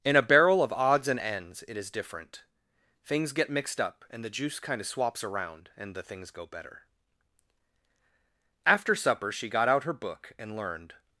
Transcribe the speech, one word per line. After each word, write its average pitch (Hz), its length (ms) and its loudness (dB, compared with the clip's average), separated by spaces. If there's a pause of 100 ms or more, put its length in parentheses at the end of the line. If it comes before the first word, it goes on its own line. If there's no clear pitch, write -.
In 143 120 2
a 135 80 8
barrel 165 400 8
of 120 100 0
odds 135 340 4
and 127 120 0
ends 98 480 -6
it 110 100 -8
is 98 140 -8
different; 87 520 -10 (600)
things 151 280 -2
get 151 180 -2
mixed 143 280 -4
up, 98 300 -4
and 113 160 -10
the 110 60 -8
juice 135 280 -6
kind 123 220 -6
of 95 60 -8
swaps - 360 -2
around, 92 540 -6
and 101 180 -12
the 95 60 -6
things 92 300 -14
go 85 160 -12
better. - 380 -16 (1800)
After 196 300 4
supper 113 360 0
she - 160 -8
got 113 200 2
out 131 160 4
her 131 100 -4
book 101 460 -10
and 107 180 -10
learned 85 380 -8 (240)